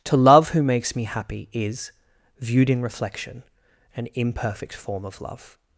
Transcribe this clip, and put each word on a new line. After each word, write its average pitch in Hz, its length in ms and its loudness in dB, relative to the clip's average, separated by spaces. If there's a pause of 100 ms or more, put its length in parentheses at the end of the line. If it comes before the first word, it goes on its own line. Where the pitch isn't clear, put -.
"To 147 120 2
love 135 320 8
who 160 140 2
makes 123 320 -2
me 123 80 -4
happy, 107 500 -10
is, 113 380 -6 (480)
viewed 127 320 2
in 123 100 0
reflection, 120 640 -10 (520)
an 120 200 -8
imperfect 117 600 -6
form 98 320 -10
of 95 160 -14
love. - 380 -16 (180)